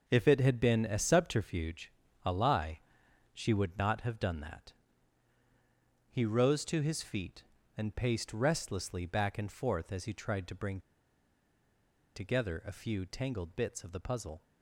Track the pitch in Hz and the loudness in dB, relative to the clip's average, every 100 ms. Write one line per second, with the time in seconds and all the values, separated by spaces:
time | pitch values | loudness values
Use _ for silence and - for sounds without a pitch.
0 | _ 123 147 135 131 120 123 113 113 101 | _ 4 6 6 4 4 4 4 2 0
1 | - 170 175 120 - 92 80 82 - _ | 4 4 4 -2 -2 -2 -4 -6 -16 _
2 | _ _ 92 90 127 117 78 78 _ _ | _ _ -2 2 2 2 -2 -10 _ _
3 | _ _ _ - - 104 98 - 101 110 | _ _ _ -4 0 2 2 2 0 0
4 | 123 110 98 80 71 - - _ _ _ | -4 -2 -2 -2 -8 -14 -20 _ _ _
5 | _ _ _ _ _ _ _ _ _ _ | _ _ _ _ _ _ _ _ _ _
6 | _ - 113 113 127 147 - 165 147 160 | _ 0 2 4 4 4 0 -2 0 -4
7 | - 104 85 - _ _ _ - 107 - | -4 -6 -6 -12 _ _ _ -6 -4 -2
8 | 123 113 - 107 139 160 - 98 - 90 | -2 -2 -4 0 0 0 -4 -6 -4 -6
9 | 87 107 101 - 104 - 131 90 - 95 | -2 -2 -2 -2 -8 -4 -2 -2 -4 -8
10 | 107 104 - 98 90 92 101 95 - _ | -6 -8 -4 -4 -4 -8 -6 -6 -12 _
11 | _ _ _ _ _ _ _ _ _ _ | _ _ _ _ _ _ _ _ _ _
12 | _ - 95 127 104 80 - - 117 104 | _ -12 -2 0 0 -6 -8 -10 -4 -4
13 | 92 - 131 117 104 - 117 - 92 87 | -4 -6 -4 -4 -6 -4 -4 -4 -10 -10
14 | - 123 90 78 _ _ | -6 -6 -6 -14 _ _